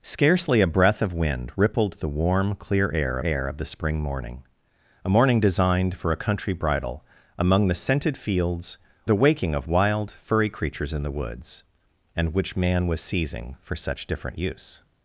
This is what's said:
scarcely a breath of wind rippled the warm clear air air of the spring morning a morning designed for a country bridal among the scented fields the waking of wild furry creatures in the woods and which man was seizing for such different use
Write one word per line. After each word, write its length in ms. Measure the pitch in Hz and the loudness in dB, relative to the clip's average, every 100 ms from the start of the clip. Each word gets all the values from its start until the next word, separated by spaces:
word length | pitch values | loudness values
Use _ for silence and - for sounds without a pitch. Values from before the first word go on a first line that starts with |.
scarcely 580 | - - 143 180 - 120 | -4 2 2 2 2 2
a 60 | 92 | 4
breath 360 | 90 95 107 | 4 4 4
of 100 | 98 | -2
wind 380 | 85 80 64 60 | 0 0 -2 -6
rippled 440 | - 104 - 104 - | 0 2 2 -2 -2
the 80 | 76 | -6
warm 480 | 73 85 92 98 | 0 2 2 0
clear 360 | 101 - 98 98 | -4 -2 0 2
air 280 | 80 67 64 | 0 -2 -2
air 260 | 82 73 67 | -2 -2 -4
of 100 | 69 | -6
the 80 | 76 | -8
spring 340 | - 78 78 | -4 -2 -2
morning 440 | 76 67 58 64 - _ _ _ _ _ | -2 -4 -8 -12 -18 _ _ _ _ _
a 60 | 101 | 2
morning 300 | 101 131 120 | 4 6 4
designed 560 | 101 92 92 90 92 87 | 4 4 2 2 0 -2
for 160 | 85 | -2
a 100 | 80 | -2
country 320 | - 101 - | -2 -2 -4
bridal 500 | 87 78 71 64 64 _ _ _ - | -2 0 0 -2 -10 _ _ _ -2
among 300 | 90 98 98 | 4 4 4
the 80 | |
scented 420 | 87 - 139 156 135 | 2 2 0 0 -4
fields 600 | - 90 87 85 - - _ _ - | -2 0 0 -2 -8 -12 _ _ 0
the 80 | |
waking 400 | 101 143 151 85 | 4 4 2 0
of 120 | 73 71 | -2 0
wild 440 | 87 101 107 104 | 2 2 0 -6
furry 400 | - - 110 107 | -12 -2 0 0
creatures 420 | - 76 - 73 | -2 -6 -4 -4
in 80 | 76 | -4
the 80 | 73 | -4
woods 540 | 71 58 57 - - _ _ _ _ _ | -4 -6 -8 -12 -16 _ _ _ _ _
and 160 | - 82 | -4 0
which 240 | 90 90 | 0 -2
man 300 | - 90 90 | -2 0 2
was 160 | 87 82 | 0 -2
seizing 540 | - 92 76 57 60 67 | -2 -2 -2 -6 -10 -14
for 120 | - | -8
such 300 | - - 69 | -6 -4 -6
different 340 | - 78 65 80 | -6 -6 -6 -6
use 440 | 90 - - - _ _ | -6 -6 -12 -14 _ _